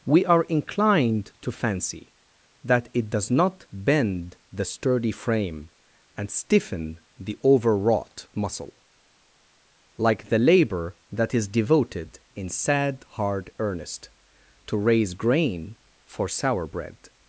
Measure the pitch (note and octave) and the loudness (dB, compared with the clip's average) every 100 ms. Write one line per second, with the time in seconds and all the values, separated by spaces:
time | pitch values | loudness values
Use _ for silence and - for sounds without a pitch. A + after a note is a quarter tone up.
0 | - D#3+ F#3 E3+ E3 D#3 - - G#3+ F#3+ | 4 4 6 2 2 -2 -2 0 2 4
1 | A#2+ A2 G2+ _ - - A#2 F#2 - E2 | 4 0 -4 _ -10 -4 -2 -2 -6 -10
2 | - _ _ _ _ _ B2 B2 A#2+ B2+ | -18 _ _ _ _ _ 0 0 2 -4
3 | G#2+ A2 G2 B2+ F#3 - - G2 G#2 D3+ | -2 -4 0 2 2 -2 -16 -4 0 2
4 | A2 F2+ F2 - _ F#2+ G2 - C3 B2+ | 0 -2 -8 -14 _ -6 -6 -2 0 0
5 | A2+ G2+ - A2+ F#2+ D#2 D#2 _ _ _ | 0 -4 -2 -2 -2 -6 -14 _ _ _
6 | _ - G2+ - - G#3 - F2+ D#2+ E2 | _ -10 -8 -8 2 2 2 -8 -8 -10
7 | _ - G2+ G#2 C3+ C3+ A2+ G#2 G#2 G#2+ | _ -12 -10 0 4 4 4 2 2 0
8 | - - - G#2 G2+ - - _ _ _ | -2 -18 -10 -6 -6 -6 -14 _ _ _
9 | _ _ _ _ _ _ _ _ _ - | _ _ _ _ _ _ _ _ _ 0
10 | A2+ G#2+ - A2+ C3 F#3 C3 F2+ E2+ - | 0 0 0 2 6 6 4 -2 -6 -10
11 | _ G#2 A2+ B2 G2+ A2 A2 D#3 A#2+ F2 | _ -4 0 0 0 0 4 2 2 -6
12 | E2 - _ - F#2 - - C#3+ C#3+ C3 | -10 -16 _ -10 -8 -4 -2 0 0 -4
13 | - - G2+ G2 F#2+ - G#2+ F2 D2+ - | -12 -4 -2 -2 -6 -6 -4 -4 -8 -14
14 | - _ _ _ _ _ - G#2 G#2+ A#2 | -16 _ _ _ _ _ -6 0 4 4
15 | G2+ F2+ A2+ D3 D3+ F2 D#2+ A2 _ _ | 2 -2 0 2 0 -2 -10 -14 _ _
16 | _ - F#2+ - C#3 G#2+ D#2+ F2 D#2 F2+ | _ -6 -6 -2 -2 -2 -4 -8 -10 -14
17 | - _ | -20 _